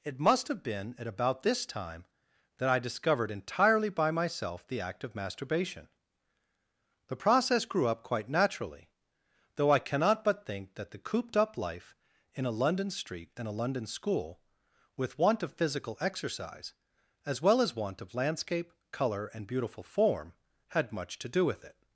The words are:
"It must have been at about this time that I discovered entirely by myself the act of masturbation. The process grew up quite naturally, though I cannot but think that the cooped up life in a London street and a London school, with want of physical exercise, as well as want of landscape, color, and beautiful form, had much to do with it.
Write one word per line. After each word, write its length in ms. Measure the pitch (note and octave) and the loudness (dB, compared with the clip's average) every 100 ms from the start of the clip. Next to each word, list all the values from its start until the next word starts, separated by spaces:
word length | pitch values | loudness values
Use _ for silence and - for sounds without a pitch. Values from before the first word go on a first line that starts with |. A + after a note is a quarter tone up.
"It 160 | D3+ C3 | -8 2
must 280 | E3 B3+ - | 4 4 2
have 160 | A3 | -6
been 320 | A#2+ G2+ G#2 B2 | -4 -4 -6 -6
at 80 | |
about 380 | A#2 G#2 B2 C3 | -8 0 0 2
this 220 | G3+ A#3+ | 0 0
time 400 | - - F2 E2 - _ _ _ _ _ | -4 -6 -8 -10 -16 _ _ _ _ _
that 120 | C3 | 2
I 100 | B2+ | 2
discovered 520 | A#2+ - D#3+ C#3 A2 | 0 -2 0 2 0
entirely 580 | G2+ - - G#3 A3 G#3+ | -4 -8 4 6 6 2
by 200 | F#3 D#3 | 0 0
myself 580 | D#3+ E3+ - F#2+ F2 _ | 0 -4 -2 -6 -6 _
the 140 | B2 | -4
act 220 | F#2 - | -4 -6
of 100 | B2 | -8
masturbation. 760 | G#2 G2 - C3 D#3+ F#3 - - _ _ _ _ _ _ _ _ _ _ _ _ | -6 -6 -6 -2 -2 -2 -8 -16 _ _ _ _ _ _ _ _ _ _ _ _
The 80 | |
process 500 | C3 G3+ B3+ B3 A#3+ | 0 4 4 4 0
grew 220 | - F#3 A#2+ | 2 2 2
up 140 | A2+ | 0
quite 280 | - A#2 G#2 | -2 -4 0
naturally, 600 | D#3 G3 - F#2+ D2 - _ _ _ _ _ _ | 2 2 0 -8 -10 -20 _ _ _ _ _ _
though 140 | - D3 | 2 4
I 100 | C#3+ | 4
cannot 440 | - C#3+ E3+ G#3+ | 4 2 4 4
but 220 | G#3+ G3 | 2 -2
think 300 | - G2 F#2+ | -6 -8 -8
that 160 | - G2+ | -12 -12
the 60 | G2 | -10
cooped 400 | - A3 A#3+ G#3 | -2 -2 2 2
up 180 | G#3+ | 2
life 400 | E3 F2+ F2 - _ _ _ _ | 0 -4 -6 -14 _ _ _ _
in 120 | - | -4
a 120 | B2+ A2 | -2 2
London 320 | C#3 F#3 G3 | 2 2 -2
street 420 | - - F2+ E2+ - | -6 -8 -10 -10 -8
and 100 | A2 | -6
a 100 | G#2+ | -4
London 280 | B2 C3 | -4 -4
school, 560 | A2 - G3+ E3+ D#2+ - _ _ _ _ _ - | -6 -6 -2 -2 -4 -12 _ _ _ _ _ -6
with 220 | C3 - | -6 2
want 240 | F3 A3+ | 2 2
of 100 | D3+ | -4
physical 440 | - D#3+ C#3 A#2 A2 | -2 -2 -2 -6 -4
exercise, 760 | F#3 F#3+ C#3 - F2+ D#2 - _ _ _ _ _ | -4 -4 -8 -6 -10 -12 -16 _ _ _ _ _
as 160 | - C3+ | -6 2
well 200 | F3+ B3 | 4 4
as 140 | A#3 | 2
want 260 | A2+ G2+ F#2 | 0 -4 -6
of 140 | F#2+ | -8
landscape, 580 | B2 C#3 D#3+ - E3+ E3+ _ _ | -2 -2 -2 -4 -4 -6 _ _
color, 360 | - B2+ G2+ G#2 | -2 0 0 -6
and 180 | A2+ | -8
beautiful 380 | G2 B2+ A#2+ - | -4 -4 -4 -8
form, 500 | - - G#3+ F#2+ D#2 - _ _ _ | -6 4 4 4 -6 -16 _ _ _
had 220 | D#3+ B2 | -2 0
much 280 | G2+ F2 - | -4 -6 -8
to 100 | B2 | -2
do 160 | F3+ | 0
with 180 | E3 G2+ | 0 -2
it. 140 | - - _ | -10 -20 _